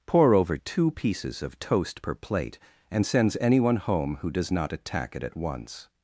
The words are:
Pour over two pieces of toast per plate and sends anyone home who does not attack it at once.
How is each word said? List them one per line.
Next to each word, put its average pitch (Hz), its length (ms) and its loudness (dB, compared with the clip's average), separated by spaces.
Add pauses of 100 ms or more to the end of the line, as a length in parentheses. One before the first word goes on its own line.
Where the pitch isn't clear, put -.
Pour 156 280 6
over 87 240 4
two 160 360 0
pieces - 520 -4
of 67 160 -10
toast - 440 -2
per 73 140 -6
plate 73 440 -6 (320)
and 104 140 2
sends 113 360 2
anyone 120 360 2
home 76 440 -2
who 90 80 -4
does 85 220 -4
not 82 200 -2
attack - 440 -8
it 62 80 -8
at 60 120 -8
once. 69 540 -8 (160)